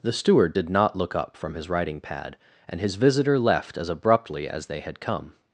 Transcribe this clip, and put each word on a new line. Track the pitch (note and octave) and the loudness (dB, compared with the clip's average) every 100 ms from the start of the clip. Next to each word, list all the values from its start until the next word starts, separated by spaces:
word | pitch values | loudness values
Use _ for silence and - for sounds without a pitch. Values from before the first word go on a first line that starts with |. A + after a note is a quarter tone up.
The | A2+ | -4
Steward | - - F3 F2 | 0 4 6 6
did | F#2+ E2+ | 2 0
not | F#2+ G#2 F#2+ | 2 2 0
look | F2+ | -4
up | E2+ - - | -2 -6 -8
from | D#2+ | -10
his | D2+ D#2 | -8 -4
writing | F2 E2 D2+ | -2 -2 -6
pad, | - C#2+ C#2+ - _ _ - | -10 -12 -12 -16 _ _ -12
and | E2+ | -4
his | G2+ F#2+ | -4 4
visitor | C3+ C3+ C#3+ C#3 | 4 4 2 2
left | A#2 D#2+ - - | 2 2 -2 -8
as | E2+ | -8
abruptly | E2 A2 A2+ - D2 D2 | -2 4 4 2 -8 -8
as | D#2 D2+ | -8 -8
they | D2+ | -10
had | - - | -10 -10
come. | - F2+ C#2+ _ _ | -6 -6 -8 _ _